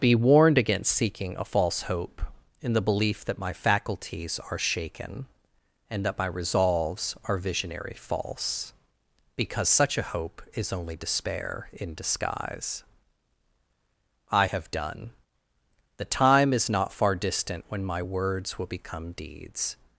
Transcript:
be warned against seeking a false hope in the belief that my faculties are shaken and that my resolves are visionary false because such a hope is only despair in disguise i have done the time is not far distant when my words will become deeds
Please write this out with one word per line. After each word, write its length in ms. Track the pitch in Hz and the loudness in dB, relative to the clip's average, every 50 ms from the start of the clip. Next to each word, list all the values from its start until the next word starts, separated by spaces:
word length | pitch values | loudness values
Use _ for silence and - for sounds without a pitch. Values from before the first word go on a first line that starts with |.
be 140 | - 120 120 | 6 6 6
warned 420 | 113 117 123 143 151 160 160 147 | 6 8 8 8 10 10 8 6
against 380 | 131 113 - 101 92 92 - - | 6 4 2 0 0 0 0 0
seeking 420 | - 120 104 - - 98 90 92 | 2 0 -2 -2 -4 -6 -6 -6
a 80 | 90 95 | -6 -8
false 400 | - - 101 92 87 - - - | 0 2 2 2 2 0 -2 -2
hope 380 | - 95 87 87 - - - - - - - _ _ _ _ | -2 -2 -2 -2 -6 -4 -6 -6 -6 -6 -18 _ _ _ _
in 100 | - 123 | -2 0
the 100 | 113 110 | 0 2
belief 440 | 101 107 101 104 107 107 101 - - | 2 2 2 4 2 0 0 -2 -4
that 120 | - 98 | -6 -6
my 140 | - 95 92 | -4 -4 -6
faculties 880 | - - - 113 104 101 - - 101 - - - - 87 82 82 - - - - | -6 0 2 2 2 4 2 -4 -6 -6 -6 -8 -8 -8 -6 -6 -8 -8 -6 -6
are 80 | - | -6
shaken 680 | 87 - - - 87 82 78 - - - - - - 135 - _ _ _ _ _ _ _ _ _ _ _ _ | -4 -2 -2 -2 -2 -4 -6 -8 -10 -10 -10 -8 -10 -12 -14 _ _ _ _ _ _ _ _ _ _ _ _
and 160 | 113 101 98 | -6 -2 -2
that 120 | 101 - | -2 -2
my 80 | - 95 | -2 -4
resolves 920 | 92 87 92 87 - - 101 95 92 87 82 80 80 92 - - - - - - | -2 -2 -4 -4 2 4 4 6 6 4 2 0 0 -2 -4 -6 -8 -8 -8 -2
are 120 | - 101 | -2 -2
visionary 580 | 95 92 95 87 - - 90 82 - - - - | 0 0 -2 -2 -2 -4 -4 -8 -8 -8 -10 -10
false 760 | - - - - - - - - - - - - - - - - _ _ _ _ _ _ _ _ _ _ _ _ | -12 -6 -4 -4 -4 -2 -6 -6 -6 -4 -4 -4 -6 -8 -12 -14 _ _ _ _ _ _ _ _ _ _ _ _
because 320 | - 113 - - - 92 | -2 -2 -2 0 0 2
such 300 | - - - 143 - - | 4 6 4 4 4 2
a 120 | 113 98 - | -4 -4 -2
hope 320 | - 87 82 82 - - - - - | -4 -4 -4 -4 -8 -14 -18 -8 -6
is 180 | 117 101 - | -6 -4 -2
only 240 | 98 92 85 82 80 | -4 -4 -4 -6 -6
despair 720 | - - - - - - 98 87 90 92 - - 92 - - - | -6 -4 -4 -4 -4 -2 -4 -4 -4 -4 -6 -6 -8 -10 -14 -10
in 220 | - 101 85 80 | -8 -8 -8 -6
disguise 920 | - 90 - - - - 50 50 - - - - - - - - - - _ _ _ _ _ _ _ _ _ _ _ _ _ _ _ _ _ _ _ _ _ _ _ _ _ _ _ _ _ | -6 -4 -4 -2 -2 -2 -4 -4 -4 -6 -8 -8 -8 -8 -8 -8 -10 -12 _ _ _ _ _ _ _ _ _ _ _ _ _ _ _ _ _ _ _ _ _ _ _ _ _ _ _ _ _
i 160 | - 101 98 | 4 4 4
have 260 | 92 - 92 82 - | 4 0 -4 -6 -4
done 420 | - 82 76 78 - - 107 117 - _ _ _ _ _ _ _ _ _ _ _ _ _ _ _ _ | -6 -4 -4 -6 -8 -10 -14 -14 -16 _ _ _ _ _ _ _ _ _ _ _ _ _ _ _ _
the 80 | - 101 | -12 -6
time 480 | - - - 135 131 135 139 143 139 | -6 0 4 6 8 8 8 6 4
is 160 | 131 117 - - | 4 2 0 0
not 240 | 110 95 98 - | 0 0 0 -2
far 220 | - - 113 101 95 | 0 2 2 2 2
distant 500 | 90 - 95 - - - - 90 85 - _ | 2 0 -2 -2 -2 -4 -4 -6 -8 -6 _
when 140 | 107 98 | -6 -4
my 200 | 95 95 87 87 | -2 -2 -2 -4
words 580 | 90 90 95 92 95 95 95 95 92 - - - | -4 -2 -2 -2 0 0 -2 -2 -4 -6 -6 -6
will 80 | 92 | -6
become 460 | - 92 90 - - - 80 82 85 | -6 -6 -10 -8 -10 -10 -8 -8 -8
deeds 640 | 87 - 80 76 76 82 82 80 - - - - - _ _ _ _ | -8 -10 -12 -12 -12 -14 -16 -12 -8 -6 -6 -6 -6 _ _ _ _